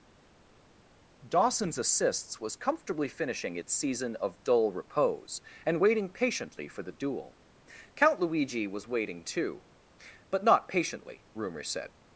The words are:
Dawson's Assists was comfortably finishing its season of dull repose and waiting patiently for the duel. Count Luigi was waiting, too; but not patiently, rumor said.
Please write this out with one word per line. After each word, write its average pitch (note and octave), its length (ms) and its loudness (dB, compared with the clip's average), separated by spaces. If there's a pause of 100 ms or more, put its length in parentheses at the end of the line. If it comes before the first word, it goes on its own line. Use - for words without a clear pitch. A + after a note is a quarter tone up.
(1200)
Dawson's D#3+ 520 2
Assists - 640 0
was A2 160 -6
comfortably E3 500 -2
finishing A2+ 480 -4
its E2+ 180 -4
season B2 440 -2
of F#2+ 260 -4
dull A2+ 300 6
repose F2+ 680 -2 (240)
and D#3+ 160 2
waiting G3+ 320 4
patiently F2 560 -4
for - 140 -10
the F2 100 -8
duel. F#2+ 440 -6 (600)
Count D4 240 4
Luigi C#3 460 0
was G2+ 220 -8
waiting, G#2 360 -4
too; B2 420 -4 (680)
but F#3+ 120 0
not G#3 240 6
patiently, - 560 -4 (120)
rumor F2+ 260 -6
said. - 320 -6 (220)